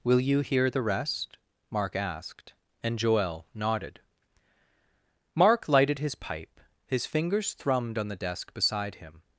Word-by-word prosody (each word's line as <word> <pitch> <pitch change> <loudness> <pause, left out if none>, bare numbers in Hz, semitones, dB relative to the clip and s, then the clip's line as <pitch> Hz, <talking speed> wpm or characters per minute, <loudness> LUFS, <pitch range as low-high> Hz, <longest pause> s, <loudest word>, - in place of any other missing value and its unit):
"Will 125 +1 +5
you 140 +2 +3
hear 130 -2 +2
the 135 - 0
rest?" 105 -5 -2 0.3
Mark - - -2
asked; - - -6 0.3
and 115 0 -2
Joel 100 -8 +1
nodded. 110 0 -3 1.4
Mark 210 +6 +6
lighted 140 0 +5
his 150 -2 -2
pipe, - - -9 0.3
His 125 -2 0
fingers 180 +7 0
thrummed 125 -4 -1
on 105 -1 -1
the 100 - -6
desk 90 -1 -6
beside 105 -1 +1
him. 80 -1 -18
120 Hz, 140 wpm, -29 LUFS, 105-140 Hz, 1.4 s, Mark